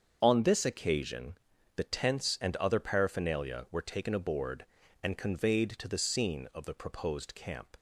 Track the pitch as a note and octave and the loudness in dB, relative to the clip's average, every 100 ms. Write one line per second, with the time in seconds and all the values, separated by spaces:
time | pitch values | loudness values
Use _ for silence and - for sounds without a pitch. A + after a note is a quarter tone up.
0 | _ _ A#2 A#2+ A2+ - C3 - F#2 D2+ | _ _ 6 8 6 4 0 -2 0 0
1 | C2 B1 B1 F#2 _ _ _ - - - | 0 -8 -10 -14 _ _ _ -6 -4 0
2 | B2+ C3+ - - F#2 - G2 G#2 - G2+ | 0 0 -2 0 -2 0 2 2 2 2
3 | G2 - E2+ D2+ C#2 B1 - E2 - G2 | 2 2 0 0 -2 -8 -4 -6 -4 -6
4 | G#2+ G#2+ F2+ D2+ B1+ C2 - _ - _ | -2 -2 0 -2 -2 -6 -12 _ -20 _
5 | G2+ F#2 G#2 F2 A2 A2 A2+ - - G2 | -4 -2 -2 0 2 2 2 -2 -6 -2
6 | - - G#2+ D2+ B1+ - D#2 D2+ - - | 0 0 0 -2 -8 -10 -10 -8 -10 -4
7 | E2+ D2 - - - C#2 - - | -4 -4 -8 -12 -10 -10 -12 -20